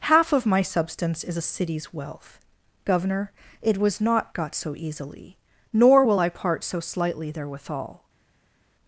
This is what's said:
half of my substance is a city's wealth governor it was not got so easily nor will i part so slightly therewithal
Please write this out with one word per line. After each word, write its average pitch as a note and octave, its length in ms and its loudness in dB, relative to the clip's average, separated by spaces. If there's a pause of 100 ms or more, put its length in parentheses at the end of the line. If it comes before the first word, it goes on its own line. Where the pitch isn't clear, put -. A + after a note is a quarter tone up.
half D#4+ 280 4
of C4 120 2
my G3 160 4
substance E3 600 -4
is E3 140 -6
a E3 40 -4
city's D#3+ 520 -6
wealth - 460 -12 (460)
governor F#3+ 460 0 (300)
it G#3+ 160 2
was G3+ 240 0
not A3+ 320 0
got D#3 220 -6
so D3 200 -6
easily D3+ 640 -10 (360)
nor C4 320 8
will G#3 180 4
i F3 120 2
part - 340 -2
so F3 160 -4
slightly E3 520 -4
therewithal C#3+ 720 -8 (840)